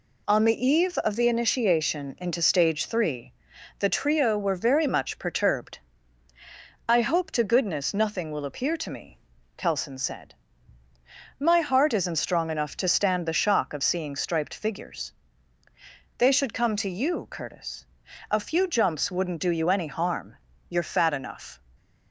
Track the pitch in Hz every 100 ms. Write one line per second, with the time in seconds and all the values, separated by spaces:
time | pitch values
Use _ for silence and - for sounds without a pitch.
0 | _ _ - 214 226 226 254 311 359 -
1 | - 208 240 233 233 - 214 165 - 151
2 | 139 135 180 170 - 185 165 151 - 226
3 | 196 123 123 _ _ - - _ 196 -
4 | 285 311 247 208 196 185 226 294 302 151
5 | - - 175 - 202 131 - - _ _
6 | _ _ _ - - - - _ - 240
7 | 220 330 359 - 202 233 220 151 - 202
8 | 214 196 160 151 143 - 269 320 - 127
9 | 71 - _ - _ - 180 147 - 131
10 | - 110 76 - _ _ - - _ _
11 | _ - - _ 302 349 302 262 294 214
12 | 175 165 - 175 160 156 151 - 180 -
13 | 196 180 165 160 208 185 - 143 - 180
14 | 151 139 - 165 147 - 220 202 65 -
15 | - _ _ _ _ _ _ _ - -
16 | _ - 247 262 254 - 240 208 190 185
17 | 254 311 107 - 120 - - - - _
18 | - - - 214 - 330 381 233 190 156
19 | - 180 185 165 180 165 160 196 156 -
20 | 175 131 90 - _ - _ 175 170 190
21 | 165 139 123 - - - _ - _ _
22 | _